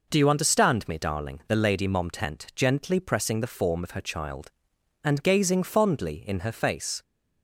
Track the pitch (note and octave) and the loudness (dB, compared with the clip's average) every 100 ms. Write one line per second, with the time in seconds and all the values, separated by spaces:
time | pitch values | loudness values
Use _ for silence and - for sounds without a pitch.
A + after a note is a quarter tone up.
0 | _ D3+ C#3+ D3 - - G3 A2+ - D#2+ | _ 4 4 4 2 4 4 4 -2 -4
1 | D#2+ D2+ C#2+ C#2 - G#2+ G#2+ F#2+ F#2+ F#2+ | -2 -2 -6 -10 -2 2 2 2 0 0
2 | F2 - F2+ D2+ - - C3 C#3+ - F#3 | -2 -4 -6 -8 -14 0 2 2 0 -2
3 | - G#2+ - A2 A#2 - F#2 E2+ E2+ G2 | 0 -2 0 -2 -4 -2 -2 -2 -4 -8
4 | - E2+ D2 C2+ - _ _ _ _ _ | -8 -6 -6 -8 -14 _ _ _ _ _
5 | D3+ C#3+ F#3 G3 F#3 F#3 F3+ G#3+ G#3+ C#3+ | -2 2 2 2 2 0 0 2 2 0
6 | E2 D2+ - F#2+ A2 - C#3 E2 - - | -4 -8 -6 -4 -4 -2 -4 -2 -8 -10
7 | _ _ _ _ | _ _ _ _